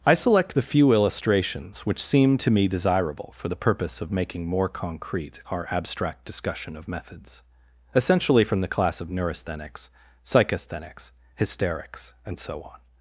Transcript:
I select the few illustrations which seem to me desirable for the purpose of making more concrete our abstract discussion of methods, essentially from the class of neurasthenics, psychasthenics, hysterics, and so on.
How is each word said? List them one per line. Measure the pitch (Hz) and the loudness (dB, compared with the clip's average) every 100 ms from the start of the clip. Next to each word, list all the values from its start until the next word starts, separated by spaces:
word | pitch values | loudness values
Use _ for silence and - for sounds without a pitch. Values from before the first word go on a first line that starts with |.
I | - | 4
select | 214 247 208 180 | 4 4 4 4
the | 143 | -2
few | - 147 143 | 2 4 6
illustrations | 110 101 - - 101 - - 76 - | 6 4 2 2 2 2 -6 -12 -6
which | 107 - | -4 -2
seem | - 139 135 135 | 2 4 6 4
to | - | 4
me | 104 98 | 4 2
desirable | 92 92 92 85 71 - | 2 2 2 0 -6 -14
for | - - | -8 -8
the | 87 | 0
purpose | 120 98 82 - | 0 0 -4 -6
of | 82 | -4
making | 95 90 87 85 | -2 -2 -4 -2
more | 92 95 | 0 0
concrete | - 87 80 - 92 73 - - | -2 -8 -8 -8 -8 -8 -14 -8
our | 90 85 | -8 -4
abstract | 90 85 - 85 - | -6 -4 -4 -6 -6
discussion | - - - - - 78 | -12 -8 -6 -8 -12 -12
of | 82 | -10
methods, | 85 - 85 - - _ _ _ _ _ | -10 -10 -18 -18 -20 _ _ _ _ _
essentially | 131 - 185 - 123 | 0 4 2 6 4
from | 104 98 | 4 0
the | 92 | -2
class | - 90 - | 0 0 -2
of | 85 | -6
neurasthenics, | 92 87 78 - 78 73 - - _ _ _ | -4 -4 -4 -8 -10 -12 -16 -20 _ _ _
psychasthenics, | - 131 107 - - 82 80 - - _ _ | 2 2 4 -2 -6 -10 -12 -18 -20 _ _
hysterics, | - 104 - 92 80 - - - _ - | -4 -4 -2 -4 -4 -10 -18 -20 _ -12
and | 85 | -10
so | - 73 | -8 -10
on. | - - _ _ | -14 -20 _ _